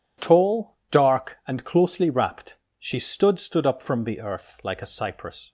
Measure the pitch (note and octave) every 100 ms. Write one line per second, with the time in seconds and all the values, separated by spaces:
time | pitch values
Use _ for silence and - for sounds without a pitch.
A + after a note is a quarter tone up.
0 | _ _ - E3+ F#3+ A3+ A3 _ _ D3
1 | C3+ C3 - - - C3 - F3 F3+ -
2 | E3+ B2+ F#2+ - - - _ _ - B2+
3 | - - G3 G3 - E3+ C#3 B2 - B2
4 | A2 A2 G#2+ F#2 - - G2 F#2 G2+ -
5 | G#2 - E2+ - -